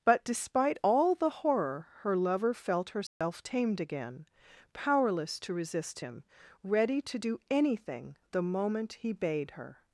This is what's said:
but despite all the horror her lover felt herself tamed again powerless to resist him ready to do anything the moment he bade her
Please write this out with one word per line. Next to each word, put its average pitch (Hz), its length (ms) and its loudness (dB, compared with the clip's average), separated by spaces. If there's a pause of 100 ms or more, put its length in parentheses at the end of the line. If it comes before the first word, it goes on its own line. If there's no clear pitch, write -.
but 233 200 6
despite 262 600 0
all 285 300 6
the 320 160 2
horror 170 600 0 (140)
her 202 140 0
lover 190 380 2
felt 180 380 -2
herself - 540 -6
tamed 233 380 0
again 139 460 -6 (460)
powerless 226 680 0
to 180 140 -6
resist 165 460 -4
him 123 260 -10 (400)
ready 226 380 2
to - 160 -8
do 226 200 -2 (100)
anything 208 680 0 (160)
the 180 100 0
moment 208 520 -2
he 226 180 -6
bade 156 380 -2
her 131 280 -14 (140)